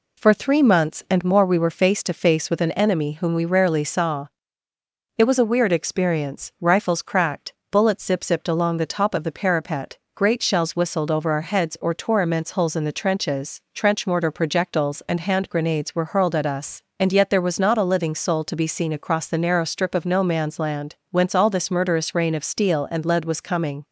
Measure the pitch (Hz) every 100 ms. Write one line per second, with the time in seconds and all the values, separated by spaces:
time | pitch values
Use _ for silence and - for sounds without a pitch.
0 | _ _ 214 208 - 294 262 175 156 -
1 | - 185 175 196 185 175 165 - 185 202
2 | - 170 180 160 - 170 165 - 214 170
3 | 147 151 170 165 170 185 185 156 151 -
4 | 170 143 139 _ _ _ _ _ _ _
5 | _ - 226 254 220 247 220 165 - -
6 | 180 160 143 - - _ 170 196 - 170
7 | - 196 165 - - _ _ 202 220 196
8 | - 185 - 170 - 165 170 165 160 -
9 | 202 160 160 - 190 170 - 147 - -
10 | _ - 202 247 - 185 165 - 175 165
11 | 151 156 160 151 160 202 165 - 170 165
12 | - 220 170 165 160 - 165 165 151 -
13 | 196 190 - 139 135 - _ - 202 202
14 | - 175 160 - 160 175 180 160 143 -
15 | - 175 175 190 190 170 165 156 147 170
16 | 160 196 180 160 147 139 - - _ _
17 | 190 196 196 196 180 175 190 226 185 185
18 | 160 156 - 160 156 156 160 - 165 151
19 | - 160 - 165 170 180 165 - 180 175
20 | 175 185 185 160 151 - 156 147 147 -
21 | _ 180 180 185 214 190 - 175 185 165
22 | 160 175 165 156 - - 202 156 143 165
23 | 156 170 160 160 - 175 160 143 147